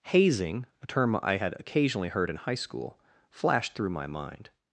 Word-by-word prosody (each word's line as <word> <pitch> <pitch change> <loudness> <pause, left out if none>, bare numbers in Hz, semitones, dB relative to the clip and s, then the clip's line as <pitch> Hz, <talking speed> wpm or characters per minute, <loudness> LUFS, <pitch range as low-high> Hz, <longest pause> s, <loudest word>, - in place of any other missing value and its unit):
"Hazing", 125 - +4 0.2
a 135 - -15
term 125 -5 +3
I 100 -1 +2
had 95 -2 -2
occasionally 130 - +1
heard 90 0 0
in 80 - -4
high 125 +8 -3
school, 125 - -7 0.3
flashed - - +1
through 100 - -1
my 75 -6 -5
mind. 75 -2 -10
100 Hz, 180 wpm, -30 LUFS, 90-130 Hz, 0.3 s, Hazing